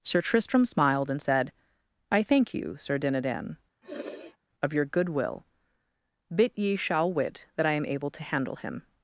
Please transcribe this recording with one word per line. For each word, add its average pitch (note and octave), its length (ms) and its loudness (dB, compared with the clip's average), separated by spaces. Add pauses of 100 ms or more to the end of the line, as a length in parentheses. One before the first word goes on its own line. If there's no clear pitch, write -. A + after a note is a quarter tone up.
Sir - 180 2
Tristram A#3+ 440 2
smiled C#3 460 2
and C3+ 100 -4
said: C3+ 300 0 (600)
I G#3+ 120 4
thank C#4 300 4
you, - 240 -6
Sir C#3+ 200 -4
Dinadan, C3+ 600 -2 (1040)
of D3 100 -2
your D3 120 0
good F3+ 240 0
will, C3+ 360 -4 (880)
bit G#3+ 240 2
ye G3+ 180 0
shall F3 360 0
wit C3+ 340 -2 (100)
that D#3 100 0
I D#3 60 4
am D3+ 140 0
able C#3 260 -4
to - 120 -14
handle C3+ 320 -2
him. - 280 -10 (200)